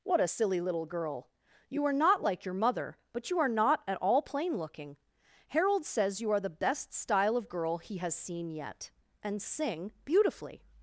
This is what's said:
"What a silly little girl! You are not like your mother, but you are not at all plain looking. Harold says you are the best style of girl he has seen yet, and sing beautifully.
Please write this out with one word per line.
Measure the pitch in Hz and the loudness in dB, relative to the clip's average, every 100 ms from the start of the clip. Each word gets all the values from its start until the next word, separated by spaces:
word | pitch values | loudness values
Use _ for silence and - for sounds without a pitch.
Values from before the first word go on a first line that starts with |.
"What | - 339 | 2 2
a | |
silly | 202 - 208 180 | 2 2 0 2
little | 175 170 160 | 0 -2 -4
girl! | 170 160 135 - _ _ _ _ | -4 -4 -4 -10 _ _ _ _
You | 285 | -2
are | 285 | 0
not | 277 320 427 | 4 4 4
like | - 185 | 2 -2
your | 190 | -4
mother, | 190 226 185 139 - _ | 0 2 0 -6 -10 _
but | 247 - | -10 -2
you | 359 | 0
are | 262 | 2
not | 220 226 302 - | 4 4 2 0
at | 196 | -2
all | 185 254 | 2 2
plain | 294 277 359 233 | 2 -4 -2 -2
looking. | 156 - 147 143 _ _ _ _ _ | -4 -8 -14 -14 _ _ _ _ _
Harold | 302 392 403 | 2 2 2
says | 302 247 196 196 | 0 0 0 0
you | 220 | 0
are | 208 | 0
the | 185 | 0
best | 156 214 294 - | -2 -2 -2 -6
style | - - 202 208 240 | -10 0 2 4 2
of | 208 | -2
girl | 175 165 165 | -2 -2 -2
he | - 190 | -6 -6
has | 175 | -4
seen | 175 - 170 170 | -6 -6 -6 -6
yet, | 156 131 - - _ _ _ | -6 -10 -12 -16 _ _ _
and | 208 202 | -6 -4
sing | - - 294 160 196 _ | -6 -4 -2 -2 -8 _
beautifully. | - 359 415 - 143 - - - | 2 4 4 0 -14 -14 -20 -20